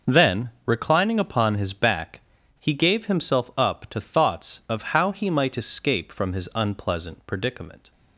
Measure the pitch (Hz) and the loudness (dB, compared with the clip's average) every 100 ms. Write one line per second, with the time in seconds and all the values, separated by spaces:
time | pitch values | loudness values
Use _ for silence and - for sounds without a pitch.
0 | - 135 135 92 120 _ - 117 - 160 | 4 4 4 2 -6 _ -2 -2 2 2
1 | 208 226 196 127 110 104 98 98 117 87 | 4 0 0 2 2 2 -4 0 0 0
2 | 80 - _ _ _ _ - 143 170 220 | -6 -14 _ _ _ _ -4 2 2 2
3 | 214 185 - 131 - - 117 87 - 110 | 0 -2 2 0 0 0 0 0 -8 -10
4 | - 160 139 85 - - - 110 - 156 | -2 2 2 0 -10 -14 -6 -6 0 0
5 | 190 196 202 151 135 131 - - 143 104 | 0 -2 0 0 0 -2 -6 -4 0 -2
6 | - - 95 92 90 110 104 98 - 85 | -4 -4 -2 -2 -4 -2 -2 -2 -4 -4
7 | 87 - - 95 120 - 80 - - _ | -6 -14 -8 -4 -4 -6 -16 -16 -20 _
8 | _ | _